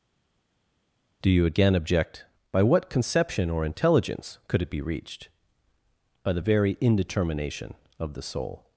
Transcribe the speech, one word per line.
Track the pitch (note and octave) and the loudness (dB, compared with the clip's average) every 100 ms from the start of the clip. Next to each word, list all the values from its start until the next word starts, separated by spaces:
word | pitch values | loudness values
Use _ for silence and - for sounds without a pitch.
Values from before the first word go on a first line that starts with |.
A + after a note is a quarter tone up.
| _ _ _ _ _ _ _ _ _ _ _ _ | _ _ _ _ _ _ _ _ _ _ _ _
Do | F#2+ | 4
you | F#2 E2+ | 4 4
again | D#2+ G2 F#2 | 4 4 2
object, | D#2+ E2+ D#2 - - _ _ | 2 0 0 -8 -20 _ _
by | - | 0
what | G#2 E3+ - | 4 2 0
conception | C3 A#2+ E3 E3+ - E2+ | -4 0 -2 0 -2 -2
or | E2 | -2
intelligence | D#2 - D#3+ D3+ - G1+ - - - | -4 0 2 2 0 -10 -12 -20 -4
could | F#2+ | -2
it | F2 | -2
be | D#2 | -6
reached? | D2 D#2 - - - _ _ _ _ _ _ _ _ _ | -6 -8 -8 -20 -20 _ _ _ _ _ _ _ _ _
By | G2+ | -4
the | F2 | -2
very | F#2+ G#2+ G2+ - | 0 2 2 2
indetermination | B2 G#2 F2+ - E2+ D2 D2 - A1 - _ _ | 2 2 0 -2 -2 -2 -6 -8 -14 -16 _ _
of | D#2+ | -8
the | C#2 | -8
soul. | - - A1+ G1+ _ | -8 -8 -8 -10 _